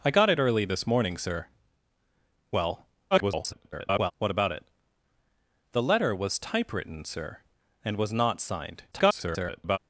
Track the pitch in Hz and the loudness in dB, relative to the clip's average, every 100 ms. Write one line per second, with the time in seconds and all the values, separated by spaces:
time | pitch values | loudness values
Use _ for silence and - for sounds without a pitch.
0 | 143 180 214 151 131 110 98 95 - 120 | 4 4 4 4 4 2 0 -2 2 2
1 | 101 87 - 85 - _ _ _ _ _ | 2 -2 -4 -6 -8 _ _ _ _ _
2 | _ _ _ _ _ 98 170 - _ _ | _ _ _ _ _ 0 0 -4 _ _
3 | _ 190 101 80 - - _ 76 - 98 | _ 4 4 -2 -6 -12 _ -10 -2 0
4 | 90 _ 104 95 98 78 _ _ _ _ | 0 _ -2 2 0 -2 _ _ _ _
5 | _ _ _ _ _ _ _ 120 127 220 | _ _ _ _ _ _ _ -2 2 2
6 | 160 95 98 - - 226 233 95 - 80 | 2 0 -4 -4 -4 -4 -4 -6 -6 -12
7 | 78 87 78 - _ _ _ _ 107 104 | -10 -10 -10 -12 _ _ _ _ -6 -2
8 | 107 113 120 101 - 90 78 82 - - | -2 2 0 0 -6 -8 -8 -14 -18 2
9 | 196 - 87 82 90 85 85 95 | 2 2 -4 -4 -6 -6 -2 -2